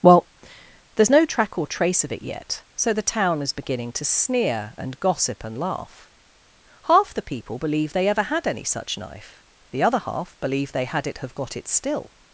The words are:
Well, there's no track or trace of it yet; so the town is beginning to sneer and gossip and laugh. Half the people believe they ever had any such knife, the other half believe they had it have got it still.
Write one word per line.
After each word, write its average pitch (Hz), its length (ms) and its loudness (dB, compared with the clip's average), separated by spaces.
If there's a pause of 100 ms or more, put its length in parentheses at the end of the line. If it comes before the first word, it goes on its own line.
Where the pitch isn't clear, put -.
Well, 175 260 10 (680)
there's 214 140 6
no 302 160 8
track - 320 -2
or 151 100 -2
trace - 360 0
of 135 80 -6
it - 100 -6
yet; - 420 -10 (120)
so - 180 0
the 208 80 0
town 185 400 0
is 139 120 -4
beginning 120 400 -4
to - 120 -6
sneer 123 720 0
and 131 220 -8
gossip - 440 0
and 110 140 -8
laugh. - 520 -6 (760)
Half 381 300 4
the - 80 -4
people 120 380 -8
believe 151 340 0
they 190 160 2
ever 208 160 2
had 294 240 -2
any 117 160 -6
such - 340 -6
knife, - 400 -14 (340)
the 131 100 0
other 233 180 2
half 120 400 -6
believe 139 320 -2
they 131 140 -2
had 147 200 -4
it - 120 -6
have - 160 -10
got - 220 -8
it - 120 -10
still. - 420 -4 (240)